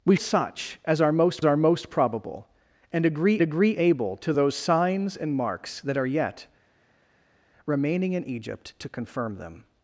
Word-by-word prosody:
We 190 - +7
such 215 -3 -2
as 160 0 +1
are 150 -1 +5
most 165 0 +2
are 145 -1 +5
most 160 +2 +2
probable 115 -3 -2 0.5
and 165 -1 0
agree 170 +6 +3
agree 175 +7 +3
able 170 -1 +2
to 160 - -2
those 140 -2 +2
signs 180 +6 +1
and 155 -3 -4
marks 125 -3 -5
that 140 0 -4
are 130 -1 0
yet" 150 +4 -3 1.2
remaining 155 +6 0
in 180 -1 -3
Egypt 120 -4 -10
to - - -11
confirm 115 -3 -7
them. 85 -1 -16
155 Hz, 160 wpm, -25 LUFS, 140-175 Hz, 1.2 s, We